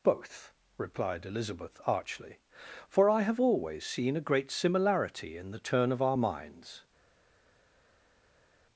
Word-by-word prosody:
"Both," - - -1 0.2
replied - - -4
Elizabeth 110 +1 -7
archly; - - -3 0.5
"for 195 +2 +6
I 220 +1 +5
have 225 +3 +1
always 225 - +1
seen 130 +3 -1
a 165 - -3
great 135 -1 +1
similarity 185 - +1
in 95 +3 -11
the 115 - -10
turn 125 0 +2
of 130 +1 -2
our 130 0 +3
minds. 100 - -4
130 Hz, 125 wpm, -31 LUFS, -, 0.5 s, for